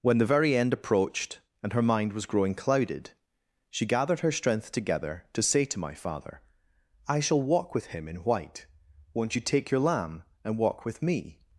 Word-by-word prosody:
When 120 -1 +5
the 115 - +5
very 145 +2 +5
end 125 +1 +3
approached, 95 -7 0 0.2
and 105 - -5
her 120 -1 +3
mind 110 -2 +2
was 105 -1 -5
growing 95 -2 +1
clouded, 135 +2 0 0.6
she - - -2
gathered 175 -2 +1
her 165 -2 +3
strength 110 -8 0
together 80 +3 -3
to 115 - 0
say 140 +6 +5
to 130 - -4
my 80 -5 -6
Father, 75 - -9 0.7
'I 145 +1 +1
shall 145 0 +3
walk 175 +6 +1
with - - -2
Him 80 -2 -9
in 85 +2 -11
white. - - -2 0.5
Won't 115 +1 -1
you 120 - 0
take 140 +3 +1
your 135 -1 +3
lamb 85 - 0 0.2
and 110 0 -2
walk 110 +1 0
with 115 +4 -6
me?' 170 0 -2
115 Hz, 190 wpm, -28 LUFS, 105-145 Hz, 0.7 s, When